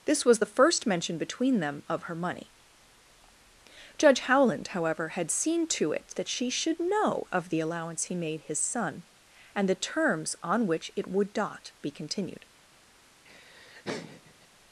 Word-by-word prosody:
This 295 -1 +3
was 240 -3 +8
the 210 - +1
first 260 +11 +5
mention 175 -4 0
between 245 +9 +1
them 145 -1 -4
of 160 -1 -3
her 170 - -7
money. 170 +1 -6 1.4
Judge 285 -5 +7
Howland, 260 -1 +4
however, 165 -3 -2
had 170 -3 -4
seen 330 - +2
to - - +1
it - - -6
that - - -5
she 250 -2 -1
should 325 +6 0
know 425 +6 +1
of 180 -1 -1
the 160 -2 -1
allowance 165 0 -3
he - - -7
made 160 -3 -5
his 155 +1 -2
son, 210 -5 -2 0.5
and 200 -2 +1
the 190 - +4
terms 290 - 0
on 210 +7 +1
which 165 -2 -2
it 200 - -3
would 200 +1 -1
not - - -4
be - - -5
continued. - - -7
195 Hz, 155 wpm, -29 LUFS, 165-260 Hz, 1.4 s, was